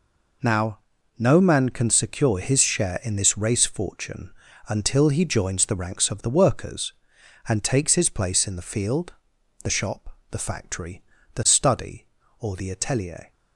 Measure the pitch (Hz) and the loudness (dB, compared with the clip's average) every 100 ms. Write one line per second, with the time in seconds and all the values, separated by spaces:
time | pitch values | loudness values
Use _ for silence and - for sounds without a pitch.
0 | _ _ _ _ 120 110 110 104 _ _ | _ _ _ _ 0 2 0 -6 _ _
1 | _ - 113 160 190 143 127 - 117 - | _ -2 4 6 6 4 2 0 2 2
2 | - - 139 92 107 135 - - 95 90 | 0 0 2 2 0 2 2 0 -2 -4
3 | 120 101 98 98 107 120 - - 92 - | -6 0 0 0 0 2 0 -2 -6 -6
4 | - - 92 - - - - 107 101 135 | -12 -12 -14 -18 -20 -20 -4 -4 0 2
5 | 151 143 170 110 92 95 - 95 90 - | 2 2 0 0 0 -2 -2 -2 -4 -4
6 | - 104 117 143 180 - - - - _ | -4 -2 -2 4 4 2 -8 -10 -12 _
7 | _ _ - - - 110 - 135 151 - | _ _ -20 -18 -2 -2 2 0 2 2
8 | 165 - 92 92 - 90 - 110 101 143 | 2 -2 -2 0 -2 -6 -6 -4 -2 -2
9 | 175 - _ _ _ _ - - 98 - | -4 -14 _ _ _ _ -4 -2 -4 -8
10 | - - _ - - - - - 87 95 | -12 -16 _ -8 -6 -8 -8 -10 -10 -14
11 | _ _ _ - - - 143 117 - - | _ _ _ -2 4 4 4 2 -4 -14
12 | _ _ _ _ 110 92 95 95 - 131 | _ _ _ _ -6 -4 -6 -4 -2 -2
13 | 90 80 - _ _ | -4 -12 -18 _ _